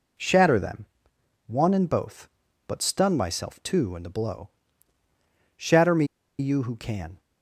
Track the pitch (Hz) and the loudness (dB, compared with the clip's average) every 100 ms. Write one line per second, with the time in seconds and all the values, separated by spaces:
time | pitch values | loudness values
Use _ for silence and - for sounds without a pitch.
0 | _ _ - 185 180 113 90 - 101 _ | _ _ 0 4 4 4 -2 -10 -18 _
1 | _ _ _ _ - 117 170 196 175 113 | _ _ _ _ -8 0 2 2 2 -2
2 | - - - _ _ _ - - - - | -4 -14 -20 _ _ _ -10 -4 -4 0
3 | 196 160 87 - - - - 185 107 87 | 0 2 -2 -4 -10 -12 -2 -2 -2 -6
4 | 87 110 113 - - _ _ _ _ _ | -8 -6 -6 -8 -14 _ _ _ _ _
5 | _ _ _ _ _ _ - 165 170 170 | _ _ _ _ _ _ 4 6 6 4
6 | 147 _ _ - 139 139 120 113 - 104 | 0 _ _ -6 -4 -4 -6 -8 -8 -8
7 | 85 92 _ _ | -10 -14 _ _